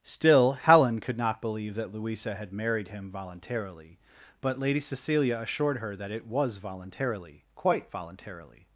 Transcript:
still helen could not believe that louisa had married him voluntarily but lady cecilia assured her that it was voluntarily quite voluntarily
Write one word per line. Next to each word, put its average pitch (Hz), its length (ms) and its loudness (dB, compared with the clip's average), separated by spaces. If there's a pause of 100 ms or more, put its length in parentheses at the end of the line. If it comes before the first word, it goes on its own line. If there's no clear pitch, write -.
still 139 500 6
helen 135 460 8
could 113 180 -4
not 117 240 -2
believe 107 340 -4
that 104 180 -4
louisa 110 400 -6
had 101 180 -10
married 107 360 -2
him 98 240 -10
voluntarily 92 880 -8 (420)
but 131 180 -2
lady 139 200 0
cecilia 139 600 -2
assured 139 380 -2
her 107 180 -6
that 98 140 -10
it 110 160 -8
was 117 320 -2
voluntarily 92 840 -8 (100)
quite - 380 -2
voluntarily 85 840 -14